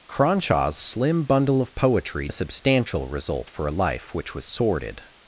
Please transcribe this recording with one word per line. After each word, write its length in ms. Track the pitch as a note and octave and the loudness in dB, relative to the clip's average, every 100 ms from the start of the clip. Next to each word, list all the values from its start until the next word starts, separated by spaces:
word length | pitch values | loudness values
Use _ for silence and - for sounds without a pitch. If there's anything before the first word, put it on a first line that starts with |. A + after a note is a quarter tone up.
| - | -10
Cronshaw's 680 | - C#3+ G3 - D2 C#2 - | 0 2 2 2 2 2 2
slim 460 | - A2 C3+ E3+ | 0 2 0 0
bundle 380 | C#3+ C3+ C#3 C3+ | 2 2 4 2
of 120 | B2 | 0
poetry 520 | - C3 G#2+ - D2 C#2+ | 0 2 2 0 -6 -2
a 40 | |
substantial 760 | - D#2 - C3+ C3 A#2 D#2+ C2 | -2 -2 -2 2 2 2 -4 -4
result 440 | C#2+ - C#2 - | -4 -2 -2 -6
for 180 | - D2+ | -6 -4
a 60 | |
life 420 | D#2+ F2+ B1 - | 0 0 -2 -6
which 220 | E2+ - C#2 | -8 -6 -6
was 100 | - | -4
sordid. 580 | - A#2 E2 A#1 G#1 - - | 0 0 0 -4 -12 -18 -20